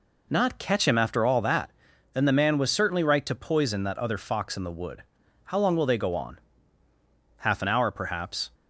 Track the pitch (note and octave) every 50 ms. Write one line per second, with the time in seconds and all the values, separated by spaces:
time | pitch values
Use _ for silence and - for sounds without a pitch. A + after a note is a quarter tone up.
0 | _ _ _ _ _ _ C3+ F3 A#3+ - - - - - - - - D3+ A#2+ A#2
1 | A2+ G#2 - A#2+ A2 B2 C3 A#2+ G2 A#2 D#3 D3 D2 - _ _ _ _ _ _
2 | _ _ _ C3 C#3 C#3+ C3 C#3 D3+ D3+ D3+ C#3+ C3+ B2+ - - G#3+ F#3+ F3+ F3+
3 | E3 D3 D3 D3 - - B2+ - - - D#3+ D#3 D3 A#2 G#2 G2 G2 G2 F#2+ -
4 | A#2+ A2 G#2+ F#2+ - - A#2 G#2+ G2 - - G2 F#2 F2 F2 D#2+ F2+ E2 B1 -
5 | - _ _ _ _ _ _ _ _ - - G3+ G#3 F#3+ F3 E3 D3+ B2+ B2 G#2+
6 | G2+ F#2 F2 D#2+ B1+ A#1 - - _ _ _ _ _ _ _ _ _ _ _ _
7 | _ _ _ _ _ _ _ _ - A2 G2+ - G2 G2 G#2+ B2 A#2+ G#2+ - -
8 | G2 - F2+ E2+ F2 - - - - - _ _ _